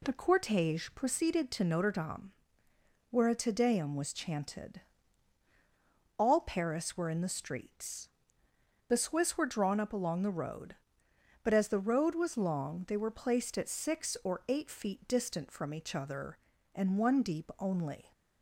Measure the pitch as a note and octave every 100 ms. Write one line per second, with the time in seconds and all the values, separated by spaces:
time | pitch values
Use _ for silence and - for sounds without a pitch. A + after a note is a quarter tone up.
0 | - B3 - F#4 - G#3 D#3+ D#3+ - -
1 | C4 - E4 E4 C4 - F3+ D#3+ G#3 G3
2 | D#3 - G3 _ _ _ _ _ _ _
3 | _ A#3+ A#3 A#3+ B3 G3+ A#3+ G#3+ D3 C#3+
4 | D3 - - D3 C#3 - - - - _
5 | _ _ _ _ _ _ _ _ _ _
6 | _ - A3 D#4 - F#3 E3+ D#3 - -
7 | E3 E3 F3+ - - C3 - _ - -
8 | - _ _ _ _ _ _ _ _ A#3+
9 | - D#4 F4 - C#4+ A3+ F#3+ G#3 G#3+ G#3
10 | F3 F3 G3+ E3+ C3+ - - - _ _
11 | _ _ _ _ A3+ G#3+ G#3 G3+ G3 B3
12 | D#4+ E4 E4+ - F3+ D3 C#3 E3+ F#3 G#3
13 | A3 A3 B3 B3 - - - - - D#4+
14 | - - F#3+ F3 - C#4 - - G#3 F#3+
15 | - B3 - - - - D3 D#3 - D#3+
16 | C#3 C#3 C#3 - _ _ _ - G3 G3
17 | A#3 C4+ A3+ D#3 - - F#3+ F#3 D#3+ -
18 | - _ _ _